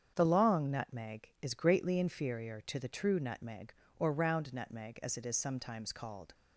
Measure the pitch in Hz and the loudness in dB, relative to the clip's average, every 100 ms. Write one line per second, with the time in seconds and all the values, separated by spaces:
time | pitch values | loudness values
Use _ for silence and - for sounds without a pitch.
0 | _ - 165 175 226 175 139 139 - 123 | _ 2 4 6 6 4 2 -2 -4 -8
1 | 110 110 - _ 139 - 165 185 175 180 | -8 -10 -14 _ -6 2 4 4 4 2
2 | 180 - 139 120 113 110 - 139 127 - | 0 0 -4 -2 -6 -8 -6 -6 -6 -2
3 | 202 190 127 - 117 104 104 - _ - | 2 2 0 -4 -8 -10 -14 -18 _ -2
4 | 165 147 165 160 139 123 113 113 110 117 | 0 2 2 2 -2 -6 -6 -8 -10 -8
5 | 123 117 120 113 143 131 - 113 107 - | -6 -4 -2 -2 0 -4 -6 -8 -8 -10
6 | 113 98 82 - _ | -10 -10 -14 -20 _